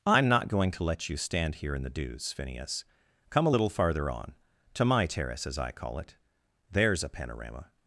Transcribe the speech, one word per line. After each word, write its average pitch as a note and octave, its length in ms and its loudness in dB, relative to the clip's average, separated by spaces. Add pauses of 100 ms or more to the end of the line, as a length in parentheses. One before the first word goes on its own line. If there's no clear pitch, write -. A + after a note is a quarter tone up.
"I'm C#3 220 6
not B2 200 4
going G2 240 4
to - 120 -4
let E2 260 -2
you D#2 80 -4
stand D#2+ 380 -2
here D2 200 -4
in C2+ 80 -4
the C2 60 -6
dews, B1 440 -6
Phineas. C2 520 -8 (440)
Come D#3 160 2
a D#3 60 6
little A2+ 200 4
farther D#2 420 2
on, A#1 240 -10 (400)
to A#2+ 100 2
my A#2+ 220 4
terrace, C2 400 -6
as C2+ 120 -6
I B1 140 -4
call A#1+ 260 -8
it. - 180 -12 (540)
There's G2 320 2
a D2+ 60 -6
panorama!" A#1 640 -10 (160)